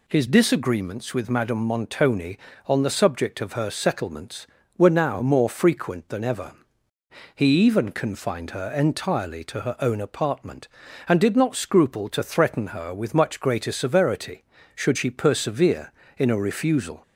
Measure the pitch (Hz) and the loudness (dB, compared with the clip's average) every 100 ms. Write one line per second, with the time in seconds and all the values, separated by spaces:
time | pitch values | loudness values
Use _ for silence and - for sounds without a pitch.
0 | _ 156 123 196 226 233 123 113 92 110 | _ 0 4 4 4 0 0 -2 -2 -8
1 | - 127 113 123 113 110 113 117 107 - | -6 -6 -2 -2 0 -2 -2 -2 -4 2
2 | 143 104 85 95 - - - 135 139 - | 2 2 -6 -14 -18 -16 -2 0 0 2
3 | 196 131 117 - 104 - 107 - 175 - | 2 2 -4 -4 -8 -4 -6 -2 -2 -2
4 | 101 76 95 - - _ _ - 180 165 | -8 -8 -14 -16 -18 _ _ 4 4 6
5 | 156 98 127 139 117 - 180 - - 90 | 0 0 2 2 2 2 2 2 -8 -10
6 | - 107 117 101 78 - _ _ _ _ | -8 -4 -4 -4 -8 -16 _ _ _ _
7 | _ - - - 139 151 226 214 107 - | _ -20 -20 0 4 6 6 4 0 -4
8 | 117 98 - 85 82 98 98 147 151 - | -6 -4 -8 -8 -8 -8 -6 2 2 2
9 | - 147 92 80 82 107 107 - 127 107 | -2 -2 -4 -10 -10 -8 -6 -2 -2 -2
10 | 101 - 151 131 - 65 - - - - | -6 -4 -2 -2 -8 -16 -20 -20 -20 -16
11 | - 175 220 220 254 - - 190 139 110 | 0 4 4 4 0 -2 2 4 4 0
12 | 104 - - - 160 - 98 92 85 95 | -6 -6 -2 2 2 0 -6 -8 -8 -8
13 | 113 156 151 - 139 117 - - 131 175 | -2 0 0 0 -2 -2 -4 -4 0 2
14 | 165 101 - - _ _ _ - - 127 | 2 -2 -8 -14 _ _ _ -4 -2 0
15 | 127 - 156 123 - 107 170 78 76 _ | -4 0 2 2 -4 0 2 2 -8 _
16 | _ - 131 107 101 - 160 151 87 76 | _ -2 0 2 -2 -2 0 -2 -2 -14
17 | _ | _